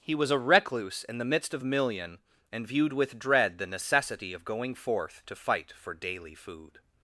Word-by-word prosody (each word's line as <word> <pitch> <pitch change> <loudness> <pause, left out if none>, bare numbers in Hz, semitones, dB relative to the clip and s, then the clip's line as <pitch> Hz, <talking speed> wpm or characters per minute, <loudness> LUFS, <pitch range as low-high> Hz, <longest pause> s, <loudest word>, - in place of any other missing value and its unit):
He 155 - -1
was 150 -2 +1
a 140 - +4
recluse 125 - +4
in 115 +2 -9
the 120 - -3
midst 155 +5 0
of 150 -5 -5
million, 120 -11 -2 0.3
and 115 0 -6
viewed 145 +4 +1
with 135 -4 -1
dread 120 -8 +4
the 100 - -5
necessity 95 0 0
of 85 - -13
going 120 +4 -4
forth - - -4
to - - -11
fight - - -2
for - - -11
daily 85 -4 -8
food. 80 0 -17
120 Hz, 195 wpm, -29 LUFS, 95-140 Hz, 0.3 s, a